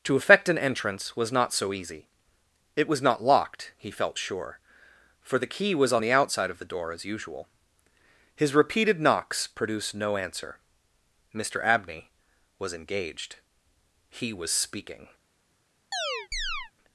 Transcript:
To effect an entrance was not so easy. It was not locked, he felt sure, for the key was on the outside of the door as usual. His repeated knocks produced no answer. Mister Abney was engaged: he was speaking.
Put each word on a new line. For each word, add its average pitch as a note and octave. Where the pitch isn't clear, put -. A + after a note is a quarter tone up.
To -
effect G3
an E3
entrance A2
was A#2
not B2
so G2
easy. F2
It D3+
was C#3+
not B2
locked, A#2+
he G#2
felt F2+
sure, -
for -
the B2
key G3
was C3
on A#2
the A2+
outside A#2
of F2
the F#2+
door E2+
as E2+
usual. F#2+
His C#3
repeated F3
knocks A#2
produced G#2+
no G#2
answer. -
Mister -
Abney G2
was F#2+
engaged: E2+
he A#2+
was F2+
speaking. -